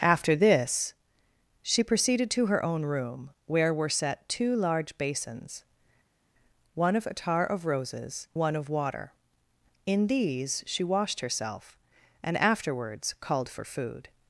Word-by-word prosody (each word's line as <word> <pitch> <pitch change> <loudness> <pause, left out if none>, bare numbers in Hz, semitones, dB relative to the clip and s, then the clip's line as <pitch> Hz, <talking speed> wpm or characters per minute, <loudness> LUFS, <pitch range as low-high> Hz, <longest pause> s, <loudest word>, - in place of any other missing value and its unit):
After 170 -2 +6
this 195 - +5 0.7
she 235 - +3
proceeded 240 +1 +3
to 245 -1 +3
her 205 -3 +2
own 165 -2 -1
room 130 -3 -4 0.2
where 160 +1 +3
were 155 -1 -1
set 145 -1 -1
two 245 0 0
large 165 -7 -1
basins, 140 -4 -5 1.1
one 175 +5 +3
of 225 - -1
attar 175 -1 0
of 195 -5 -4
roses 130 -4 -4
one 160 -2 +1
of 150 -2 -4
water; 145 - -4 0.7
in 200 +2 +3
these 170 - 0
she 185 - -1
washed 195 +2 0
herself, 110 - -5 0.4
and 165 - -1
afterwards 140 - 0
called - - -2
for - - -10
food. - - -8
160 Hz, 135 wpm, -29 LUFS, 140-205 Hz, 1.1 s, After